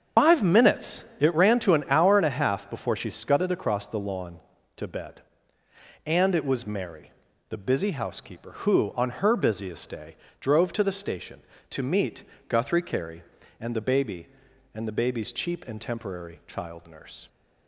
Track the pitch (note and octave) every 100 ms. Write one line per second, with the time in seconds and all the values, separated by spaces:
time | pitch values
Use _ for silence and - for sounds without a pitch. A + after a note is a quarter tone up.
0 | _ - D4+ E4 F#3+ F#3+ B3+ - - -
1 | - - D3+ D#3+ G3 A#3+ G3+ D3+ C#3+ C#3
2 | F3+ G3+ D#3+ B2+ C3 G2+ - A#2 - G#2+
3 | A2 - - C#3+ F3+ F3+ - G#2 - A2
4 | G2+ F#2+ F2 F2 _ _ _ - G2+ F#2
5 | D#2 - _ _ _ _ _ _ - -
6 | - E3 F#3+ F3+ C3+ B2+ G#2+ G#2 F2+ D#2
7 | - _ _ _ _ G#2+ G2 C#3 G3+ C#3
8 | G2+ - - F2+ F#2 - G#3 F#3 G2+ -
9 | B2 - G3+ A3+ C3 F#2+ F#2+ E2 - E2
10 | D2+ - - _ C3+ D3+ F3+ F3+ G3 F#3
11 | - F2+ - C#2+ _ - _ - C3 F#3
12 | C3 - - - _ A#2 A#2+ F3 F3 G2+
13 | E2 E2 - _ - _ A#2 A2 G#2+ C3+
14 | B2+ F2+ - - _ _ _ A2+ A2+ G#2+
15 | B2 B2+ G#2+ - - E3+ - G#2+ - A#2
16 | G2+ F2+ E2+ E2+ - - F2 E2+ E2 D#2+
17 | D#2+ - - _ _ _